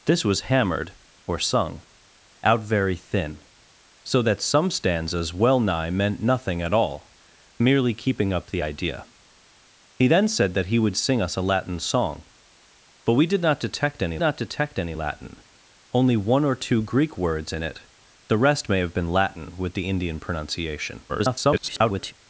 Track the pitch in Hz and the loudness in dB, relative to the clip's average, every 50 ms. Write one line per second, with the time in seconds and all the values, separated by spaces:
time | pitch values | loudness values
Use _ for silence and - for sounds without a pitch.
0 | _ - 170 165 - 104 98 - - - 131 131 117 92 82 76 80 87 - - | _ 2 0 2 2 0 0 0 0 0 2 2 2 0 -2 -4 -6 -8 -12 -20
1 | _ _ _ _ _ - 87 82 - - - 120 90 80 85 82 - _ _ _ | _ _ _ _ _ -6 -4 -4 -2 0 0 0 0 -2 -6 -12 -18 _ _ _
2 | _ _ _ _ _ _ _ _ - 107 117 113 107 104 110 104 98 95 92 82 | _ _ _ _ _ _ _ _ 2 2 2 2 0 -2 0 0 2 0 -2 -4
3 | - - - 101 82 76 76 78 - _ _ _ _ _ _ _ _ _ _ _ | -6 -4 -2 -2 -2 -4 -8 -12 -16 _ _ _ _ _ _ _ _ _ _ _
4 | _ - - 131 113 113 104 - - - - 147 170 190 - - - 92 85 82 | _ 0 0 2 2 2 0 0 0 0 2 2 2 2 -4 -2 0 0 0 0
5 | 82 80 85 85 85 80 85 87 107 127 135 127 113 101 85 82 80 85 90 95 | -2 -2 -4 -4 -4 -4 0 2 2 4 4 4 2 2 0 0 -2 -2 0 0
6 | 101 104 101 - 101 120 127 123 - 98 87 85 85 85 95 113 107 78 69 71 | 0 0 0 -2 0 0 0 0 0 -4 -4 -2 -2 0 2 2 2 0 -4 -10
7 | - - _ _ _ - _ _ _ _ _ _ 117 127 139 139 127 123 113 - | -14 -20 _ _ _ -20 _ _ _ _ _ _ 2 4 4 4 2 0 -2 -2
8 | - 131 123 - 104 98 95 87 - - - 87 76 76 76 73 92 80 64 58 | -2 -4 0 0 0 0 0 -2 -4 -4 -4 -4 -4 -4 -6 -4 -6 -6 -6 -6
9 | - - _ _ _ _ _ _ _ _ _ _ _ _ _ _ _ _ _ _ | -14 -18 _ _ _ _ _ _ _ _ _ _ _ _ _ _ _ _ _ _
10 | 127 123 156 185 214 214 220 - 104 92 87 98 90 92 113 117 110 107 92 - | 4 6 6 4 4 2 2 2 2 2 2 -2 0 2 2 2 2 2 0 0
11 | - - 131 117 95 87 - 95 92 95 95 92 90 - 90 82 - - - 127 | 0 0 0 0 0 -2 -2 -2 0 2 0 0 0 -4 -6 -6 -4 -2 0 0
12 | 110 80 73 76 - - _ _ _ _ _ _ _ _ _ _ _ _ _ _ | 0 0 -4 -8 -16 -20 _ _ _ _ _ _ _ _ _ _ _ _ _ _
13 | _ - 117 127 160 165 202 190 175 160 143 - - 113 - - - 143 - - | _ 2 4 4 4 2 2 0 2 0 0 0 -2 -6 -2 -2 -4 -4 -2 -2
14 | 92 85 82 78 170 156 - - 117 - - - 147 143 - - 87 85 80 90 | -2 -2 0 0 0 0 0 -2 -8 -8 -4 -6 -6 -4 -2 -4 -4 -4 -4 -4
15 | 78 73 71 - 64 - - - - _ _ _ _ _ _ _ _ _ - 123 | -4 -6 -6 -8 -12 -18 -18 -20 -20 _ _ _ _ _ _ _ _ _ 2 4
16 | 131 127 120 110 95 107 123 139 151 143 127 - - - 127 110 110 104 - 131 | 4 4 4 2 2 2 2 2 2 2 0 -2 0 0 0 0 0 2 2 0
17 | 156 156 - - 90 85 80 78 78 - - 80 80 80 - - - - _ _ | 0 0 -2 -2 -2 -2 -2 -2 -4 -6 -6 -6 -6 -6 -8 -10 -20 -20 _ _
18 | _ _ _ _ _ - 113 107 127 143 147 143 - - 101 95 90 85 - 95 | _ _ _ _ _ 0 2 4 4 4 2 2 0 0 2 2 2 0 0 -2
19 | 85 82 85 95 98 95 - 82 80 82 82 92 92 90 - 101 85 95 98 90 | -2 0 2 2 2 0 -2 -8 -12 -12 -6 -6 -6 -4 -2 -4 -2 -2 -2 -2
20 | 90 85 80 78 - - 87 78 76 73 - - 82 80 76 71 - - - - | -2 -2 -4 -6 -6 -6 -4 -4 -4 -6 -6 -6 -6 -6 -6 -6 -8 -10 -10 -14
21 | - - - - - 131 120 - - 143 151 143 - - - - 113 113 98 95 | -10 -8 -2 0 0 0 0 2 2 2 2 2 -2 -6 0 0 0 2 2 -2
22 | - - - _ _ | -4 -8 -16 _ _